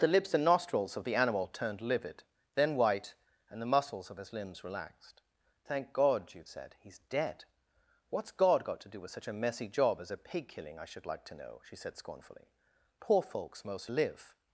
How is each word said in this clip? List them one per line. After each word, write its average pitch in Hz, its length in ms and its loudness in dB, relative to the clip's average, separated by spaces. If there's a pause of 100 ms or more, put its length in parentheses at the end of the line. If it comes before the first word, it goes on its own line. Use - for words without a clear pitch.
The 165 160 6
lips 190 160 2
and 151 100 4
nostrils 151 540 4
of 98 60 -6
the 120 100 -2
animal 110 320 4
turned 104 340 -6
livid, 117 440 -2 (320)
then 147 200 4
white, 107 380 2 (380)
and 110 100 -8
the 117 60 -2
muscles 123 420 2
of 98 80 -12
his 98 160 -12
limbs 98 300 -8
relaxed. - 580 -10 (420)
"Thank 139 300 -6
God!" 131 320 4
Jude - 240 -16
said. - 320 -12
"He's - 300 -18
dead." 135 360 -4 (640)
"What's - 200 -4
God 175 340 4
got 87 180 -6
to - 60 -18
do 101 120 -10
with 85 100 -10
such - 160 -12
a 110 80 -4
messy 117 340 -2
job 104 320 2
as 90 120 -8
a 95 120 -8
pig 156 240 -6
killing, 80 300 -12
I 80 80 -10
should 90 220 -12
like 78 160 -6
to - 100 -14
know!" 62 300 -12
she - 100 -16
said - 240 -10
scornfully. - 540 -16 (480)
"Poor 196 240 2
folks - 400 -10
most 101 260 -8
live." 120 480 -4 (180)